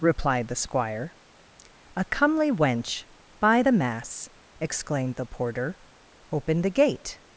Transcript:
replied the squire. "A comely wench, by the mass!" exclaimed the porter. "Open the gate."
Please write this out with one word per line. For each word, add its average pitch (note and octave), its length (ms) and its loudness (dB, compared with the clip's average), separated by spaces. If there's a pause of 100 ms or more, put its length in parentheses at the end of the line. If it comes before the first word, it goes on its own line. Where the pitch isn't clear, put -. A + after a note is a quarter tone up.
replied C3+ 460 2
the A#2+ 80 -4
squire. A2+ 600 -4 (800)
"A F#3 120 -2
comely D4+ 440 2
wench, E3+ 540 0 (340)
by A3+ 240 4
the B3+ 120 4
mass!" B2 560 -2 (320)
exclaimed C3+ 560 -4
the B2+ 100 -6
porter. B2 540 -6 (500)
"Open D#3+ 320 0
the F#3+ 80 0
gate." - 480 0 (180)